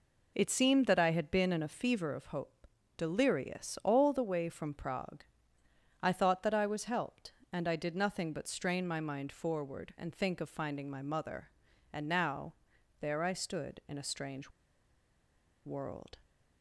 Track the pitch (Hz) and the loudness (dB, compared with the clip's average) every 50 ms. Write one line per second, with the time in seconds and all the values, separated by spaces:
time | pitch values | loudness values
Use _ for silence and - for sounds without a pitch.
0 | _ _ _ _ _ _ _ - 208 - - - 254 262 277 269 254 - 190 180 | _ _ _ _ _ _ _ 0 0 2 4 4 6 6 8 6 6 6 6 6
1 | 170 165 160 170 156 - - 190 185 185 180 160 156 151 - - - 247 247 202 | 6 4 4 2 0 2 2 4 4 4 2 0 -2 -4 -6 -2 0 0 0 0
2 | 170 147 127 131 - - - 143 131 - _ _ - - _ _ _ _ _ - | 0 -4 -4 -6 -8 -6 -6 -6 -6 -6 _ _ -20 -20 _ _ _ _ _ -4
3 | 170 160 170 208 277 269 190 139 127 - - - - - - - - - 220 262 | -4 0 2 4 4 4 4 2 -2 -4 -8 -10 -8 -8 -10 -2 2 4 6 8
4 | 285 294 269 269 247 196 180 170 170 170 - - 165 151 143 - - 139 127 123 | 6 6 4 2 0 0 0 0 0 -2 -4 -4 -6 -6 -6 -6 -6 -4 -4 -4
5 | - - - 143 - _ _ _ _ _ _ _ _ _ _ _ _ _ _ _ | -6 -8 -14 -18 -20 _ _ _ _ _ _ _ _ _ _ _ _ _ _ _
6 | - 185 185 - 196 185 185 185 - 214 214 214 208 208 214 208 - - 240 214 | 0 0 2 4 4 4 4 4 2 2 2 4 2 2 0 -2 -2 -2 -2 -2
7 | 147 - _ - _ - _ _ - _ - 180 170 170 165 160 175 175 160 185 | -2 -4 _ -16 _ -20 _ _ -14 _ -4 -2 0 0 0 0 -2 -4 0 0
8 | 202 208 - - 170 160 147 - - - - - - 180 175 180 185 180 165 160 | 0 0 0 -2 -4 -2 -4 -6 -6 -6 -8 -2 0 0 0 0 0 0 -2 -2
9 | 156 151 143 139 139 139 - - - 165 160 151 143 139 135 - 82 - - - | -2 -2 -4 -4 -6 -8 -8 -4 -2 -2 -2 -2 -4 -6 -8 -10 -10 -12 -10 -8
10 | 160 170 - - 202 190 175 - 165 - - - 156 147 143 143 139 143 139 135 | -8 -8 -2 -2 0 0 0 -2 -6 -8 -4 -4 -4 -4 -4 -4 -6 -8 -8 -6
11 | 139 143 156 160 147 - - - - - _ _ _ _ _ _ _ _ - 151 | -6 -4 -4 -4 -4 -4 -8 -10 -10 -14 _ _ _ _ _ _ _ _ -8 -6
12 | 151 151 170 180 175 151 139 151 147 160 - _ _ _ _ _ _ _ _ _ | -4 0 0 2 2 0 -2 -4 -8 -12 -14 _ _ _ _ _ _ _ _ _
13 | - 147 147 151 170 185 190 - - - - 170 135 135 - - _ - 143 143 | -4 -2 -2 0 0 -2 -2 -4 -6 -6 -4 -6 -6 -6 -10 -14 _ -10 -10 -8
14 | 139 - - - 143 139 135 131 143 - _ _ _ _ _ _ _ _ _ _ | -6 -8 -6 -6 -8 -8 -8 -10 -12 -14 _ _ _ _ _ _ _ _ _ _
15 | _ _ _ _ _ _ _ _ _ _ _ _ _ 147 143 139 135 - - - | _ _ _ _ _ _ _ _ _ _ _ _ _ -8 -6 -6 -6 -6 -8 -8
16 | - - - - _ _ _ _ _ _ _ _ | -12 -14 -18 -20 _ _ _ _ _ _ _ _